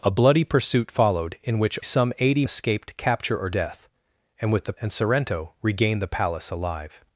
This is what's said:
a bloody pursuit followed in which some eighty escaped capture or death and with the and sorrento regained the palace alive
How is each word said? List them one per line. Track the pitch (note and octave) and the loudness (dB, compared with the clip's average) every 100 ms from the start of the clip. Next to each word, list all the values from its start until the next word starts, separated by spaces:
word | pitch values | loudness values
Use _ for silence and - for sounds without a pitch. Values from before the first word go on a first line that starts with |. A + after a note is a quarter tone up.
a | G2+ | 2
bloody | G2 B2 D3+ | 4 6 6
pursuit | D#3+ C3+ - B2+ A2+ | 2 0 2 0 0
followed | - G#2+ F2+ E2+ - | 2 2 2 -4 -8
in | - A2 | -4 0
which | G#2+ - | 0 -2
some | - C3+ B2 - | 0 0 0 0
eighty | C3 C#3 | 0 2
escaped | C#3 - - G#2+ - - | 0 0 0 -4 -6 -4
capture | C3 A#2 - A2+ | -2 -2 -2 -4
or | F#2+ | -2
death | F#2 D#2+ - _ _ _ _ _ _ | -2 -4 -8 _ _ _ _ _ _
and | G#2+ | 0
with | G#2+ - | 0 -2
the | - | -6
and | G#2+ | -4
sorrento | - G#2+ C3 C#3 E2+ D#2+ _ | 0 0 0 0 -4 -6 _
regained | A2 G2+ A2 G#2+ | -4 2 2 2
the | F#2+ | -4
palace | - F#2 E2 - | -2 -2 -2 -4
alive | F2 F2 D#2+ D2+ - _ | -4 -4 -6 -10 -16 _